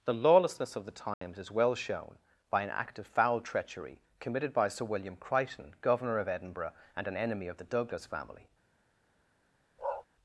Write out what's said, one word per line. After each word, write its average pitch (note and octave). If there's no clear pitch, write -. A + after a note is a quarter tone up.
The B2
lawlessness D#3
of G#2
the G#2
times F2+
is G2
well A#2
shown -
by G2+
an G2+
act -
of G2+
foul A#2+
treachery F2
committed C3
by G#2+
Sir G#2+
William G2
Crichton, B2+
Governor A#2+
of G2
Edinburgh, F2+
and G2
an F#2+
enemy G#2
of F2
the F2+
Douglas A#2+
family. C#2